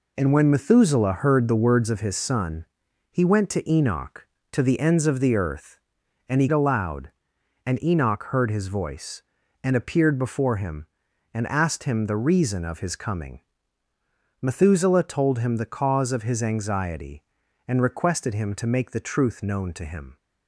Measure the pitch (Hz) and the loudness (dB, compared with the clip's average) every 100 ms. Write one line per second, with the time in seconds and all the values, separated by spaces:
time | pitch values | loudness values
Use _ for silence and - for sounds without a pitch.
0 | _ - 139 147 147 143 - 233 202 139 | _ 0 2 4 4 2 6 6 6 4
1 | 101 92 143 135 117 113 120 120 110 110 | 2 2 2 2 4 2 4 4 2 -2
2 | 110 92 - 123 85 80 - _ _ _ | -4 -4 -4 -2 -2 -6 -12 _ _ _
3 | _ - 180 214 202 180 - 160 135 76 | _ 0 2 2 2 -4 0 2 2 -2
4 | 65 - _ _ _ - 131 127 151 170 | -8 -16 _ _ _ 0 0 2 2 2
5 | 151 131 131 110 85 69 - _ _ _ | 2 2 2 2 0 -6 -14 _ _ _
6 | _ _ - 131 131 151 143 123 87 71 | _ _ -2 0 2 2 2 0 -2 -6
7 | 73 _ _ _ _ _ - 131 160 170 | -12 _ _ _ _ _ -4 -2 2 2
8 | 120 101 - 131 120 107 95 101 80 67 | 2 -2 -2 -2 0 -2 -4 -4 -6 -8
9 | - - _ _ _ _ 131 127 - 170 | -14 -16 _ _ _ _ -2 -2 0 2
10 | 156 135 127 - 135 104 95 76 78 _ | 2 2 -4 -2 0 0 -4 -8 -12 _
11 | _ _ _ 110 117 143 160 - 147 113 | _ _ _ -6 -2 0 0 -2 -2 -2
12 | 107 107 131 185 135 98 82 82 92 - | -2 -2 2 2 2 -2 -6 -6 -8 -8
13 | - 92 67 64 _ _ _ _ _ _ | -8 -8 -8 -16 _ _ _ _ _ _
14 | _ _ _ _ 131 - 196 190 185 180 | _ _ _ _ -6 2 4 4 4 2
15 | 170 - 139 123 123 117 110 - 139 135 | 0 0 0 0 0 -2 -4 -2 0 0
16 | 127 127 107 117 117 110 104 98 92 78 | 0 -4 -2 -2 -2 -2 -2 -4 -4 -6
17 | 71 73 _ _ _ _ - 127 123 - | -10 -16 _ _ _ _ -2 0 0 0
18 | 175 160 127 104 104 101 117 127 123 113 | -2 0 -4 -4 -4 -4 -2 -2 -2 -8
19 | - - 127 - 101 101 92 82 78 85 | -4 -2 -2 -2 -6 -4 -6 -8 -10 -10
20 | 67 69 _ _ | -14 -20 _ _